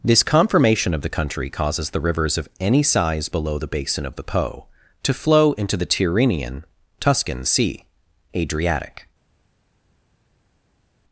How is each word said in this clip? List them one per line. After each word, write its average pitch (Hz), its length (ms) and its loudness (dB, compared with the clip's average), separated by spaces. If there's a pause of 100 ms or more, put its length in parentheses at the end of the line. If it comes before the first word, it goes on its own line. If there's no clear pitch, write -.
This 117 200 4
conformation 127 720 4
of 73 80 -4
the - 100 -4
country 71 380 -4
causes 76 400 -4
the - 80 -4
rivers 80 360 0
of 80 140 -6 (100)
any 110 220 2
size 80 480 0
below 78 320 -2
the 76 80 -4
basin 73 380 -4
of 67 100 -10
the 76 80 -10
Po - 440 -4 (360)
to 135 100 0
flow 156 400 4
into 101 220 -2
the 87 120 -2
Tyrrhenian 85 760 0 (380)
(Tuscan) 67 440 0
Sea, - 380 -2 (500)
Adriatic. 80 760 -2 (2000)